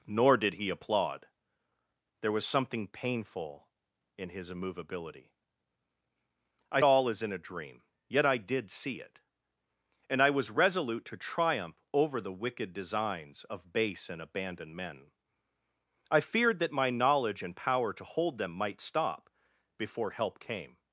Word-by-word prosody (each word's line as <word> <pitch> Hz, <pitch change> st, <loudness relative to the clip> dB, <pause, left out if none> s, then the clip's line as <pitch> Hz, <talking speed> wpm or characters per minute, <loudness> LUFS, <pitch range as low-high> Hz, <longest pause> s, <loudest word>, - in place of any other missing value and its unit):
Nor 125 Hz, +5 st, +7 dB
did 105 Hz, -3 st, +1 dB
he 100 Hz, -1 st, -3 dB
applaud. -, -, -1 dB, 0.9 s
There 110 Hz, -, +1 dB
was 110 Hz, 0 st, 0 dB
something 120 Hz, -7 st, 0 dB
painful 110 Hz, -, -6 dB, 0.5 s
in 95 Hz, -, -8 dB
his 90 Hz, -1 st, -10 dB
immovability. 90 Hz, -2 st, -9 dB, 1.4 s
"I -, -, +4 dB
it -, -, +6 dB
all 135 Hz, -3 st, +8 dB
as 110 Hz, -1 st, -2 dB
in 110 Hz, -2 st, -2 dB
a 95 Hz, -, -4 dB
dream, 65 Hz, -6 st, -11 dB, 0.2 s
yet 145 Hz, +2 st, +4 dB
I 135 Hz, -2 st, +5 dB
did 120 Hz, -1 st, -3 dB
see -, -, -5 dB
it, -, -, -18 dB, 0.9 s
and 135 Hz, 0 st, +4 dB
I 140 Hz, -, +9 dB
was 135 Hz, -6 st, 0 dB
resolute 150 Hz, -, +3 dB
to -, -, -10 dB
triumph 160 Hz, -, -1 dB
over 145 Hz, -1 st, +3 dB
the 95 Hz, -1 st, -9 dB
wicked 115 Hz, -5 st, -5 dB
designs 95 Hz, -7 st, -4 dB
of 90 Hz, -3 st, -12 dB
base 105 Hz, -6 st, -1 dB
and 85 Hz, -3 st, -9 dB
abandoned 85 Hz, 0 st, -7 dB
men. 75 Hz, -6 st, -10 dB, 1.0 s
I 155 Hz, 0 st, +7 dB
feared 225 Hz, +5 st, +3 dB
that 165 Hz, -2 st, +1 dB
my 135 Hz, -2 st, +3 dB
knowledge 125 Hz, -4 st, +3 dB
and 90 Hz, -, -8 dB
power 125 Hz, -1 st, +1 dB
to -, -, -14 dB
hold 165 Hz, +1 st, -2 dB
them 90 Hz, -, -3 dB
might 100 Hz, +3 st, -4 dB
stop -, -, -2 dB, 0.5 s
before -, -, -4 dB
help -, -, -3 dB
came. -, -, -8 dB
110 Hz, 150 wpm, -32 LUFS, 90-135 Hz, 1.4 s, I